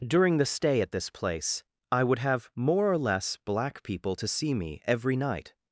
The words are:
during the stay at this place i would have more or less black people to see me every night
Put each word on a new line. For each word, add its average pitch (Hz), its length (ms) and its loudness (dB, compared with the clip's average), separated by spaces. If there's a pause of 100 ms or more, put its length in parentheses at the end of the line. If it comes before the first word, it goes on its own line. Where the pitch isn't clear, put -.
during 170 320 4
the 139 100 4
stay 139 340 2
at 95 120 -2
this - 180 -4
place - 540 -4 (280)
i 127 140 2
would 123 140 2
have 131 360 -2
more 170 340 2
or 180 80 0
less 107 460 0
black 110 400 -4
people 95 320 -4
to 104 140 -4
see 151 260 -2
me 80 320 -4
every 123 300 0
night 131 380 -4 (180)